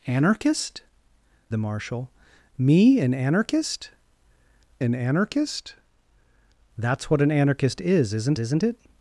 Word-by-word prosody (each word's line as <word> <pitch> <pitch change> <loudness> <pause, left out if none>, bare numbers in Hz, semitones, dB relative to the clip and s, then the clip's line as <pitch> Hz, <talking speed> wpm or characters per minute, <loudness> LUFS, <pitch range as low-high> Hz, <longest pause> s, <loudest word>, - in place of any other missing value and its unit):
"Anarchist?" 215 - 0 0.7
the 110 - -3
marshal. 110 +4 -6 0.5
"Me 185 - +6
an 125 - +1
anarchist 220 - -1 0.9
an 120 -1 0
anarchist?" 210 - -2 1.0
"That's 120 +4 -3
what 155 -2 +3
an 145 +1 +4
anarchist 140 -3 +1
is, 160 - +2
isn't 115 +7 -1
isn't 145 - -1
it?" 230 +1 0
145 Hz, 105 wpm, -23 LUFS, -, 1.0 s, Me